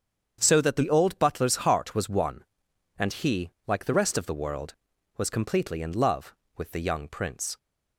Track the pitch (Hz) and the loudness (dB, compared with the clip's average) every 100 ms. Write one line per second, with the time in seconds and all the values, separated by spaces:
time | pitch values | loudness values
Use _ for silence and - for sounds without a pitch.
0 | _ _ _ _ - 156 143 - 147 151 | _ _ _ _ 4 6 4 0 2 4
1 | 185 - 147 - 127 - 165 101 - 110 | 4 2 0 2 0 2 2 2 2 -4
2 | 98 98 78 64 _ _ _ _ _ - | 0 0 0 -4 _ _ _ _ _ -4
3 | 98 - 151 98 85 _ - 101 - 160 | -4 0 0 0 -4 _ -4 -2 0 0
4 | 202 - 87 76 73 71 73 _ _ _ | 0 -2 -4 -6 -4 -4 -8 _ _ _
5 | _ - 104 113 110 185 - 80 82 98 | _ -6 -4 -2 0 -2 -2 -6 -4 0
6 | 131 71 - _ _ - 80 85 85 78 | 0 0 -8 _ _ -12 -8 -4 -2 -4
7 | 73 - 87 62 - - _ _ _ | -6 -8 -8 -6 -10 -10 _ _ _